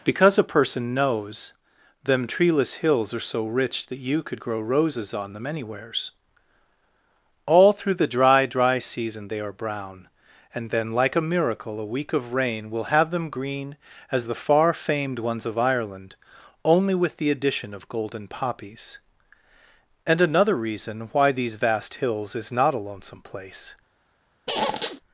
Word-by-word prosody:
Because 195 +2 +6
a - - +7
person 125 -5 +2
knows 110 -6 -1 0.5
them 130 -2 +2
treeless 155 +1 +2
hills 120 - +1
are 115 - -4
so 110 - +1
rich 125 +3 0
that 125 - -9
you 140 +5 -2
could - - -9
grow 115 -2 -4
roses 125 -2 0
on 100 -1 -6
them 105 +4 -11
anywheres. 125 -9 -6 1.3
All 180 +6 +9
through 200 -1 -2
the - - +2
dry 130 +2 +6
dry 130 0 +2
season 110 -3 -4
they 105 +1 -5
are 105 -1 -7
brown, 95 -3 -8 0.5
and 115 -2 -7
then 115 -1 -1
like 130 +5 +2
a 170 - +4
miracle 155 -10 -2
a 110 - -6
week 130 +9 -6
of 125 -6 -2
rain 115 -5 -2
will 115 -1 -4
have 155 +6 +4
them 170 -2 -3
green 140 +1 -7 0.3
as 130 -3 0
the 120 0 -4
far 155 +3 +4
famed 140 -6 -2
ones 115 -1 -3
of 115 0 -3
Ireland 110 -7 -1 0.5
only 185 +5 +4
with 175 -3 0
the 150 -2 +1
addition 140 -7 -1
of 100 - -14
golden 110 -2 -6
poppies. 120 - -7 1.1
And 165 +2 +3
another 180 +5 +5
reason 110 0 -5
why 140 +1 +5
these 125 -4 -3
vast 110 0 0
hills 105 -7 -3
is 110 - -3
not 130 +6 +3
a - - -3
lonesome 100 -2 -9
place. 95 -1 -8
125 Hz, 160 wpm, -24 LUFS, 110-145 Hz, 1.3 s, All